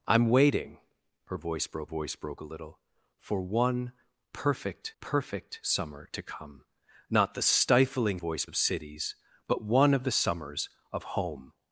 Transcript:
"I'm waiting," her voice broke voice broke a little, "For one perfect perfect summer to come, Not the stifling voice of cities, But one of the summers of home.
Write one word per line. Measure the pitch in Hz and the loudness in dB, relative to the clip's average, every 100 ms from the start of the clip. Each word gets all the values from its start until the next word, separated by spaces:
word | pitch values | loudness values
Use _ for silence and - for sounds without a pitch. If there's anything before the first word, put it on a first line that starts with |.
| - | 4
"I'm | 117 117 | 4 6
waiting," | 127 143 107 71 73 _ _ _ _ | 6 6 4 -4 -14 _ _ _ _
her | _ 87 | _ -6
voice | 82 80 - | -4 -4 -4
broke | 80 | -6
voice | 76 80 76 - | -6 -6 -6 -6
broke | 78 73 | -8 -8
a | 78 | -10
little, | 78 78 - _ _ _ _ | -10 -12 -16 _ _ _ _
"For | - 98 | -2 -2
one | 92 110 123 123 123 _ _ _ _ | 0 2 2 0 -4 _ _ _ _
perfect | - 147 135 101 - - _ | -2 0 0 -4 -6 -14 _
perfect | - 147 - 98 _ - | -2 -2 -2 -8 _ -10
summer | - - 80 73 76 | -4 -2 -4 -8 -10
to | - | -12
come, | - - 73 67 _ _ _ - _ | -10 -12 -12 -16 _ _ _ -20 _
Not | 110 98 | 2 2
the | - | 0
stifling | - - - 127 131 131 110 90 | 0 2 6 6 6 2 0 0
voice | 85 80 | -4 -4
of | - - | -4 -4
cities, | - 90 76 76 - - _ _ - | -2 -2 -6 -10 -10 -10 _ _ -4
But | - | -2
one | 107 123 143 | 2 4 6
of | 139 | 4
the | 127 | 0
summers | - 104 85 73 73 - _ _ | 0 0 -2 -6 -8 -10 _ _
of | 101 - | -8 -4
home. | - 90 71 67 _ _ | -4 -2 -6 -14 _ _